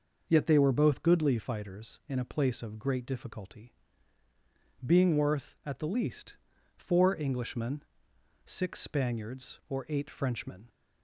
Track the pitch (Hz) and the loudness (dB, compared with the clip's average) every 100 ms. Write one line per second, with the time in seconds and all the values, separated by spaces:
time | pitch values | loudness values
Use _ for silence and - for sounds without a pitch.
0 | _ _ _ 156 - 151 139 127 151 139 | _ _ _ 2 6 4 6 4 4 4
1 | 170 170 151 120 - 110 101 95 110 - | 2 4 4 0 -2 -6 -6 -12 -14 -16
2 | - 131 123 - 135 120 110 107 135 131 | -6 -4 -2 0 0 0 -8 -6 -2 -4
3 | 123 127 117 - 98 - 117 _ _ _ | -4 -6 -6 -10 -12 -16 -20 _ _ _
4 | _ _ _ _ _ _ _ _ 123 175 | _ _ _ _ _ _ _ _ 4 6
5 | 185 147 147 147 - _ 151 131 156 226 | 6 4 2 0 -4 _ -10 -6 -4 -2
6 | 156 - - - _ _ _ _ - 175 | -2 -6 -16 -20 _ _ _ _ 0 4
7 | 185 156 143 127 120 120 117 147 _ _ | 4 2 -2 -2 -4 -4 -4 -4 _ _
8 | _ _ _ _ - - 185 - - 143 | _ _ _ _ -12 -4 -4 -4 -4 -2
9 | 123 117 107 131 - - _ 135 - 147 | -2 -2 -6 -10 -12 -16 _ -6 -2 -4
10 | 147 - 131 120 - 95 117 _ _ _ | -4 -4 -2 -2 -8 -12 -20 _ _ _